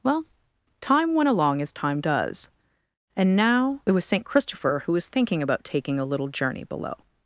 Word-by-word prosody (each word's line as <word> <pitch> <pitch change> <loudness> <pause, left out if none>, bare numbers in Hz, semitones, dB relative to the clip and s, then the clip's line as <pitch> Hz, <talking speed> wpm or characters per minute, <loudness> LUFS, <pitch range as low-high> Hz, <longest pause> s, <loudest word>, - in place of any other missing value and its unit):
Well, 295 +5 +1 0.5
time 315 +4 +3
went 305 -3 +4
along 150 - +2
as 145 - -5
time 145 0 -3
does, - - -2 0.7
and 190 0 +3
now 250 +6 +3
it 195 - +3
was 185 -2 +2
Saint 200 -3 0
Christopher 145 - 0
who 170 - -1
was 175 0 -1
thinking 230 - 0
about 140 - -1
taking 140 -1 -3
a 135 - -2
little 140 0 -3
journey 135 -2 -3
below. - - -8
185 Hz, 180 wpm, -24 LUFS, -, 0.7 s, went